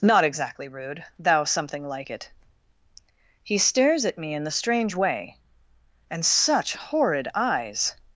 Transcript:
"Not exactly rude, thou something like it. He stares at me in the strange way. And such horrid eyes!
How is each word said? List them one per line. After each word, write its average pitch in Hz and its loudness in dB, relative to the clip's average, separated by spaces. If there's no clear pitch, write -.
"Not 202 6
exactly 143 -4
rude, 135 -12
thou 165 4
something 143 -4
like 135 -10
it. - -12
He 208 0
stares 277 4
at 202 -2
me 156 -6
in 151 -4
the 151 -4
strange 233 0
way. 151 -2
And 165 -6
such - 2
horrid 170 0
eyes! 139 -2